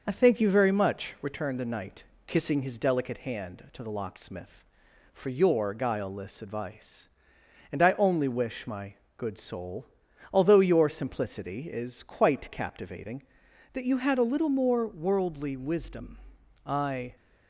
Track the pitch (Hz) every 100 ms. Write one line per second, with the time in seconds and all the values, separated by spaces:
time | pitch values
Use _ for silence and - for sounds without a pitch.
0 | - 196 247 240 214 202 190 196 185 -
1 | - - 143 - 147 127 120 113 98 -
2 | - _ - 165 - 143 131 117 139 127
3 | 127 139 135 113 92 92 - - 113 104
4 | 95 - - 92 - - _ _ _ _
5 | _ - 135 127 185 123 101 107 123 107
6 | 98 98 98 - 101 107 92 98 - -
7 | - _ _ _ _ _ - 143 175 -
8 | 196 175 139 120 117 - - 104 101 -
9 | _ - 120 92 - 98 90 98 - _
10 | _ _ - 196 180 202 190 165 151 -
11 | 135 - 123 - 90 98 165 117 123 -
12 | - - 196 135 - - 101 - 95 92
13 | 104 131 _ _ _ _ _ 269 254 262
14 | 262 254 233 294 320 269 254 240 226 165
15 | 170 196 180 147 147 135 131 165 - 117
16 | - - - - _ _ - 139 143 131
17 | 127 - _ _